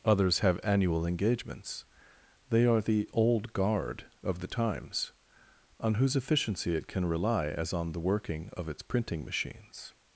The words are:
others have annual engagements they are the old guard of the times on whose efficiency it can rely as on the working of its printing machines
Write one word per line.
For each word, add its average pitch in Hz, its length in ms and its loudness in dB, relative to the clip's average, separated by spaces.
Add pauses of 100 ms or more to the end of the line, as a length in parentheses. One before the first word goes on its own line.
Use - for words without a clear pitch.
others 98 360 4
have 90 240 2
annual 92 420 2
engagements 95 800 -2 (640)
they 117 160 4
are 117 160 4
the 107 320 2
old 113 400 2
guard 95 540 -2 (160)
of 87 160 -2
the 87 80 -6
times 82 640 -4 (680)
on 110 160 0
whose 131 200 2
efficiency 117 600 0
it 76 120 -4
can 92 180 0
rely 87 400 0
as 82 260 -4
on 85 200 -2
the 82 80 -4
working 90 580 -2
of 82 100 -6
its 78 140 -8
printing 101 420 -2
machines - 680 -10 (220)